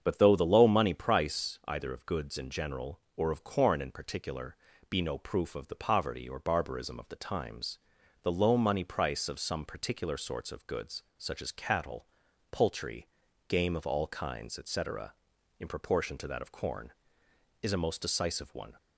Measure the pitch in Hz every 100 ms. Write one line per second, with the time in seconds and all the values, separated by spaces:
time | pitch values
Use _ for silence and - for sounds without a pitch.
0 | - - 104 98 85 104 117 107 107 85
1 | - 104 76 - - - - 76 67 64
2 | - 82 71 - 65 - 76 65 65 -
3 | _ - 80 78 - - 127 78 67 -
4 | - 95 - 65 64 - _ _ _ 92
5 | 82 69 - 98 80 73 67 - - 107
6 | 71 62 62 65 - 85 71 62 62 60
7 | - - - 95 60 57 - - _ _
8 | _ _ 90 87 107 120 107 101 87 -
9 | 80 73 - 69 - 82 76 - - -
10 | 85 71 - 60 - - - 60 52 -
11 | _ _ - - - - - 98 71 57
12 | _ _ _ _ _ - 110 - 62 57
13 | - _ _ _ _ 90 87 82 71 69
14 | 78 - 71 58 57 - - 98 - 53
15 | 52 _ _ _ _ _ 87 78 - 90
16 | - 73 71 64 - - 82 52 57 _
17 | _ _ _ _ _ _ 107 98 82 -
18 | - - 87 - 69 60 53 60 _